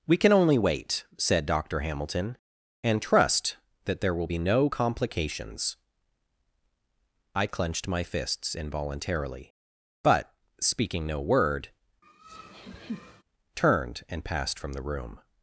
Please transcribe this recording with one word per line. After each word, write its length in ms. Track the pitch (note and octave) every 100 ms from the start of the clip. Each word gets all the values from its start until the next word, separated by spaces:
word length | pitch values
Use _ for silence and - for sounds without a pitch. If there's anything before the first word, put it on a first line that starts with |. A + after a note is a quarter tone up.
| -
"We 100 | E3+
can 140 | G#3
only 260 | G3+ E3+ C3+
wait," 480 | G2 C#2+ - - - -
said 280 | - E2+
Doctor 360 | D2+ D#2 - D#2
Hamilton, 560 | D2+ D2 D2 F2+ G2+ B2 _ _ _ _
"and 180 | A#2 G#2+
trust 560 | - F#3+ D2+ - - - _ _
that 160 | - F#2
there 140 | G2
will 120 | E2+
be 140 | E2 E2+
no 300 | F2 A#2 C#3+
complications." 1080 | - A#2+ A#2 A#2+ - D2+ - - - - - _ _ _ _ _ _ _ _ _ _ _ _ _ _ _
I 120 | G2 G#2
clenched 400 | - E2+ E2 -
my 160 | F2
fists 520 | F2 E2+ B1+ - -
involuntarily, 960 | - D2+ D2+ D2 C#2+ - E2 C#2 B1+ C2 _ _ _ _ _
but, 320 | D3 F2 - _ _ _
speaking 460 | - - G#2 F2 D#2
no 140 | D2+
word, 500 | D2 B2+ D#2+ C#2 C2 _ _ _ _ _ - - - - - - - G#3 - - _ _ _ -
turned 480 | E3 F#2 B1 A#1+ -
and 140 | E2+
passed 360 | - D#2+ C2 -
from 140 | C#2+
the 80 | C2+
room. 400 | C2+ C#2+ B1 - _ _